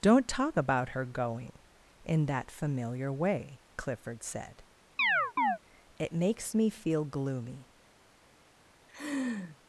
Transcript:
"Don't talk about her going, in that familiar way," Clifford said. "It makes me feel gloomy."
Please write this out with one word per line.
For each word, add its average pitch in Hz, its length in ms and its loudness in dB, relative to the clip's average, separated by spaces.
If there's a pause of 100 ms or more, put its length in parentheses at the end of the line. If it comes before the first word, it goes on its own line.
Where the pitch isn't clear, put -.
"Don't 240 260 8
talk 277 320 0
about 131 340 2
her 131 140 -4
going, 123 480 -4 (520)
in 156 220 4
that 135 260 -4
familiar 131 600 -2
way," 139 460 -2 (180)
Clifford 117 460 -6
said. - 400 -10 (1300)
"It - 160 -4
makes 175 400 0
me 220 160 4
feel 160 340 0
gloomy." 135 680 -6 (2000)